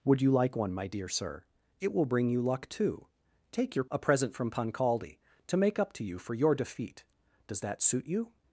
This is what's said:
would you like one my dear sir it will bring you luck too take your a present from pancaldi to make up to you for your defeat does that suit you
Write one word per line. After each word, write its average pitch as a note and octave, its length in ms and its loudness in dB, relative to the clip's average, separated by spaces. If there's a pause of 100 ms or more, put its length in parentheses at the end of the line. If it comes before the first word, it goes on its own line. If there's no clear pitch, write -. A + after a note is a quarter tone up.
would C3+ 180 6
you C3+ 100 6
like C3 240 4
one G#2 180 0
my F#2+ 140 -4
dear G2 200 -6
sir D2+ 380 -6 (340)
it G3+ 140 -4
will F3+ 120 2
bring B2 240 2
you B2 120 0
luck B2+ 280 -2
too - 380 -2 (440)
take B3+ 240 -4
your C3 160 0
a - 80 -2
present C3+ 340 2
from A#2+ 160 -2
pancaldi A2+ 720 -2 (280)
to F3+ 100 0
make G3+ 220 2
up G3 140 -2
to - 100 -8
you F2+ 160 -6
for - 140 -8
your C#3+ 220 4
defeat - 480 -6 (440)
does G2 140 -8
that G2+ 200 -6
suit - 240 0
you A3 260 -4 (220)